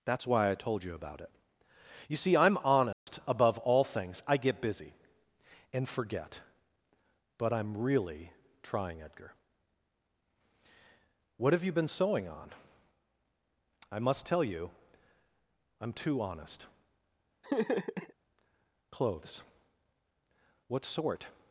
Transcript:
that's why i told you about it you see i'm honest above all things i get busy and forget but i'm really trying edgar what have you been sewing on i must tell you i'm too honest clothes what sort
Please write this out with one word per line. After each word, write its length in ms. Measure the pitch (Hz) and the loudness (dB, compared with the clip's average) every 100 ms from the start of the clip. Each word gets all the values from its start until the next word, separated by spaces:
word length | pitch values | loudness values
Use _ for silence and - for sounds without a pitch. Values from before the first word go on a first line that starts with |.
that's 220 | - 123 123 | -2 -2 2
why 240 | 120 101 | 4 4
i 40 | |
told 280 | 95 - 104 | 2 -2 -4
you 100 | 90 | -4
about 280 | 82 78 73 | -10 -10 -12
it 80 | 82 _ _ _ _ - - - - | -16 _ _ _ _ -20 -20 -20 -8
you 100 | 151 | -2
see 180 | 190 | 4
i'm 220 | 170 175 190 | 8 8 6
honest 640 | 139 135 120 98 - - - | 6 6 4 -2 -12 -12 -4
above 300 | 120 117 113 | 6 6 6
all 240 | - 127 | 4 4
things 400 | 135 - 92 92 - | 4 -2 -6 -8 0
i 100 | 143 | 2
get 240 | 131 110 | 2 0
busy 320 | 117 101 71 - _ _ _ _ _ - _ | -4 -4 -10 -20 _ _ _ _ _ -20 _
and 140 | 127 131 | -4 -4
forget 540 | - 110 101 76 - - _ _ _ _ _ _ _ _ - | -4 -4 -6 -8 -16 -20 _ _ _ _ _ _ _ _ -4
but 160 | 117 | -2
i'm 240 | 113 107 104 | 0 -2 -2
really 560 | 123 135 90 78 87 - _ _ | 2 2 0 -8 -14 -20 _ _
trying 380 | - 110 92 80 | -6 -4 -4 -8
edgar 320 | 78 - - - _ _ _ _ _ _ _ _ _ _ _ _ _ - - _ _ _ _ - | -14 -16 -20 -20 _ _ _ _ _ _ _ _ _ _ _ _ _ -20 -20 _ _ _ _ 0
what 160 | 127 | 2
have 100 | 170 | 4
you 80 | 185 | 2
been 160 | 165 160 | 0 0
sewing 400 | - 190 170 90 | 0 0 0 -4
on 240 | 73 78 - - _ _ _ _ _ _ _ _ _ _ _ - | -12 -16 -20 -20 _ _ _ _ _ _ _ _ _ _ _ -10
i 80 | 104 | -2
must 260 | 123 139 | 0 0
tell 180 | - 175 | 0 0
you 280 | 131 82 87 - _ _ _ _ _ _ _ _ _ _ | 0 -4 -8 -12 _ _ _ _ _ _ _ _ _ _
i'm 140 | 113 | -10
too 280 | 110 160 135 | -6 -2 -2
honest 460 | 98 82 76 - - _ _ _ _ _ _ _ - 262 - - - - - _ _ _ _ _ _ _ _ | -2 -6 -10 -12 -14 _ _ _ _ _ _ _ -4 -2 0 -2 -2 -10 -12 _ _ _ _ _ _ _ _
clothes 520 | - 123 80 - - - _ _ _ _ _ _ _ _ _ _ _ _ | -2 -2 -2 -10 -16 -16 _ _ _ _ _ _ _ _ _ _ _ _
what 180 | 127 | -6
sort 440 | - - 156 87 - - _ | -4 -2 -2 -4 -10 -20 _